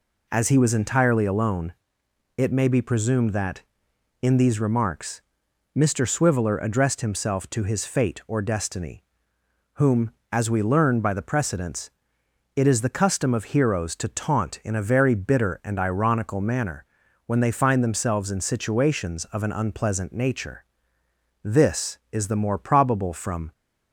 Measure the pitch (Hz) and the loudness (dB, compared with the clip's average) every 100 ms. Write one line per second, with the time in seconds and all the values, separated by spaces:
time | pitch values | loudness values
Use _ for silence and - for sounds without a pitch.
0 | _ _ _ 110 117 135 120 113 104 131 | _ _ _ -2 4 4 6 2 0 2
1 | 123 113 101 101 113 92 85 - _ _ | 4 4 2 2 0 -2 -6 -10 _ _
2 | _ _ _ - 127 131 131 127 117 117 | _ _ _ -4 0 2 2 2 2 0
3 | 107 131 113 101 95 - _ _ _ _ | 2 2 0 0 -4 -8 _ _ _ _
4 | _ _ 127 127 127 107 110 117 104 76 | _ _ 2 4 4 2 0 0 0 -2
5 | - - _ _ _ _ _ 123 151 - | -12 -14 _ _ _ _ _ 0 0 0
6 | 123 - 170 131 110 104 110 110 139 - | -2 2 2 2 0 0 -2 0 0 0
7 | 113 98 110 95 - 117 101 107 - 147 | -4 -2 -2 -4 -4 -4 -2 -4 -2 0
8 | 104 - - 107 101 107 - 98 80 57 | -2 -4 -6 -4 -2 -4 -4 -8 -8 -12
9 | _ _ _ _ _ _ _ - 143 120 | _ _ _ _ _ _ _ 0 2 2
10 | 113 _ _ 113 113 113 104 151 151 120 | 0 _ _ -2 0 0 2 2 4 2
11 | 104 98 - 151 143 90 87 - - _ | 0 -2 -2 -2 -2 -4 -6 -8 -14 _
12 | _ _ _ _ _ - 135 120 123 - | _ _ _ _ _ 2 4 4 0 0
13 | 196 - 139 120 - 143 123 92 85 - | 0 2 0 -2 0 0 2 0 -4 -6
14 | 110 - - 139 82 - - 110 101 131 | -8 -6 -2 -2 -2 -8 -6 -4 0 4
15 | 135 110 92 135 101 - - 98 92 92 | 4 2 2 2 2 -2 -6 -2 -2 0
16 | 110 113 107 98 101 127 104 71 _ _ | 0 0 -2 -4 -2 -2 -4 -8 _ _
17 | _ _ - 120 120 - 135 131 120 107 | _ _ -2 0 0 2 2 2 2 0
18 | 123 104 101 98 - 120 - 110 147 143 | -2 -2 -2 -6 -4 -4 -2 0 0 0
19 | 90 82 - 107 104 101 110 - 110 95 | -6 -8 -8 -4 -4 -2 -4 -2 -2 -2
20 | 90 107 131 - - 64 _ _ _ _ | -4 -2 -4 -4 -10 -14 _ _ _ _
21 | _ _ _ _ 107 123 127 - - - | _ _ _ _ 0 4 4 2 -8 -12
22 | _ 110 101 107 104 98 - 143 131 107 | _ -6 -2 -2 -2 -4 2 2 4 0
23 | 92 82 - 85 80 _ _ _ _ | -4 -6 -8 -6 -8 _ _ _ _